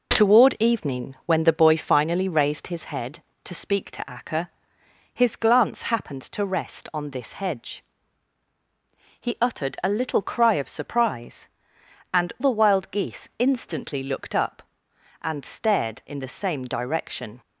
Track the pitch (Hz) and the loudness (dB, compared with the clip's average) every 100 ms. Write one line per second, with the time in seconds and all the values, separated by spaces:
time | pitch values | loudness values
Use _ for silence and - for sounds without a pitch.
0 | _ - 202 214 254 - 233 233 143 127 | _ 2 8 8 8 6 2 2 -2 -4
1 | 123 131 - 160 160 156 160 160 - 147 | -8 -10 0 4 4 4 4 4 2 2
2 | 156 180 190 156 147 151 - 175 - 143 | 2 -2 0 2 2 -2 -6 -8 -6 -6
3 | 120 - _ _ - - - 202 - - | -6 -10 _ _ -10 -8 -2 -2 -2 -12
4 | - 127 - 160 175 _ _ _ _ _ | -10 -12 -4 -4 -4 _ _ _ _ _
5 | _ - 240 - 226 247 175 - - 220 | _ 0 0 2 4 4 2 -2 -4 -4
6 | - 135 - - 202 185 123 - - 156 | -4 -10 -8 -4 -2 -2 -4 -10 -8 -8
7 | 147 127 - - 196 123 - - _ _ | -6 -6 -8 -6 -6 -6 -10 -16 _ _
8 | _ _ _ _ _ _ _ _ _ _ | _ _ _ _ _ _ _ _ _ _
9 | _ _ - - 254 - 139 - 196 214 | _ _ -6 0 -2 0 -4 -2 -2 0
10 | 254 220 - - 233 170 135 - - 240 | 0 0 -2 2 4 4 -2 -6 -4 0
11 | 233 123 120 - - _ _ _ _ _ | 0 -2 -10 -16 -20 _ _ _ _ _
12 | _ 180 175 - 269 214 214 196 - 208 | _ -2 -2 0 0 4 4 4 0 -4
13 | 143 - - _ 254 262 - 151 - 139 | -4 -6 -14 _ 0 2 -2 -6 -4 -6
14 | 135 131 - 185 127 - _ _ _ _ | -4 -6 -2 -2 -2 -6 _ _ _ _
15 | _ _ 160 151 - - 220 185 113 110 | _ _ -6 -4 -6 -2 2 2 0 -6
16 | - 143 131 - 196 147 127 120 123 156 | -10 -8 -4 -2 -2 -4 -4 -4 -2 -4
17 | - - 110 120 _ _ | -4 -10 -10 -12 _ _